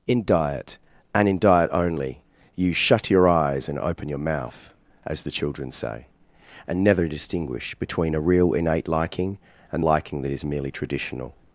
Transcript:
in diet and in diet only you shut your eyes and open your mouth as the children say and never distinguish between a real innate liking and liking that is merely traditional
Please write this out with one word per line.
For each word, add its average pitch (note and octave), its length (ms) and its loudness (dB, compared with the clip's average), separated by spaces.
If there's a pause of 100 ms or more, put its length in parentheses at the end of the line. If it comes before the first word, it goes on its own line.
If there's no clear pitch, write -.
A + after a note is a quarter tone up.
in B2 180 2
diet D2+ 540 -2 (340)
and G#2 160 4
in F#2+ 80 2
diet F2 340 4
only D#2 460 -2 (380)
you F2+ 180 0
shut - 380 2
your F#2 180 6
eyes D2 400 2
and D2 80 -6
open D#2 320 -6
your C#2+ 80 -6
mouth C#2+ 560 -6 (320)
as - 180 -6
the D2 80 -6
children C#2+ 400 -6
say A#1 360 -8 (600)
and F#2 160 0
never F#2 240 4
distinguish D2 680 -6
between D#2+ 400 -2
a D#2 40 0
real F2 340 4
innate D#2+ 340 0
liking F2 500 -2 (340)
and D#2+ 140 -2
liking D#2 380 0
that C#2 80 -4
is C#2 140 -6
merely C#2+ 260 -4
traditional B1+ 640 -8 (200)